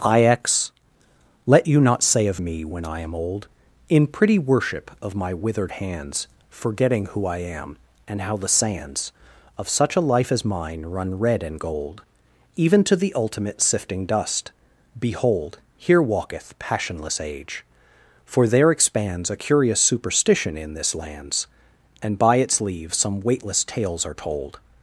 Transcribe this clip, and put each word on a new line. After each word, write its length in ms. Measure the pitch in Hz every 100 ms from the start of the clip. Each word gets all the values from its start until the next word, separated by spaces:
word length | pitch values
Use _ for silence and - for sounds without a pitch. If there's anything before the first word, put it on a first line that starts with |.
I 200 | 104 113
X 500 | 117 120 - - - _ _ _ _ _ _ _
Let 220 | - 147 160
you 120 | 147
not 220 | 131 120
say 240 | - 120
of 160 | 104 92
me 240 | 87 82
when 220 | 78 87
I 160 | 82 80
am 120 | 80
old, 360 | 82 85 98 - _ _ _ _
In 180 | 160 147
pretty 320 | - 214 208
worship 540 | 131 123 - 76 - -
of 140 | 101 98
my 160 | 92
withered 400 | 90 110 107 92
hands 560 | - 95 85 71 - - _ _
Forgetting 580 | - 120 104 131 117 95
who 200 | 104 95
I 120 | 87
am, 400 | 87 80 71 76 _ _ -
and 140 | 101
how 160 | 98 107
the 100 | 95
sands 640 | - 110 90 73 69 - _ - - _ -
Of 120 | 101
such 280 | - 147 185
a 40 |
life 300 | 156 123 127
as 140 | 123
mine 380 | 107 92 80 82
run 360 | 80 92 92 92
red 240 | 117 110
and 160 | 78 78
gold 440 | 85 76 73 78 _ _ _ _ _
Even 300 | - 160 202
to 100 | 196
the 180 | 185 196 131
ultimate 440 | 110 - 104 -
sifting 460 | - 107 - 95 92
dust, 460 | 107 92 - - _ _ _ _ 113
"Behold, 640 | 120 104 127 98 73 - _ _
Here 260 | - 175
walketh 520 | 135 98 - 82 - -
passionless 580 | - 107 - 85 78 -
age!" 460 | 76 71 71 - _ _ _ _ _ _
for 220 | _ - 117
there 240 | 123 156
expands 580 | 156 - 113 104 90 87
A 60 | 101
curious 440 | - 147 127 107
superstition 760 | - 120 92 - - 98 - 78
in 180 | 78
this 200 | 78 78
lands, 540 | 80 78 73 69 - - _ _ _ _ _
And 160 | 107 101
by 200 | 113 123
its 240 | 131 -
leave 340 | 104 87 80
some 260 | - 104 101
weightless 440 | 104 127 104 -
tales 420 | - - 98 82 80
are 80 |
told. 460 | 76 85 73 65 - _ _